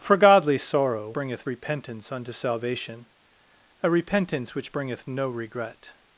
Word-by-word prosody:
For 200 - +5
godly 195 -8 +8
sorrow 125 -7 0
bringeth 130 -2 -6
repentance 125 -4 -6
unto 125 -2 -8
salvation, 120 -1 -3 0.7
a 180 - +2
repentance 170 - 0
which 140 - -7
bringeth 135 -5 -6
no 135 0 -3
regret. 115 -1 -9
130 Hz, 125 wpm, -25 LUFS, 120-150 Hz, 0.7 s, godly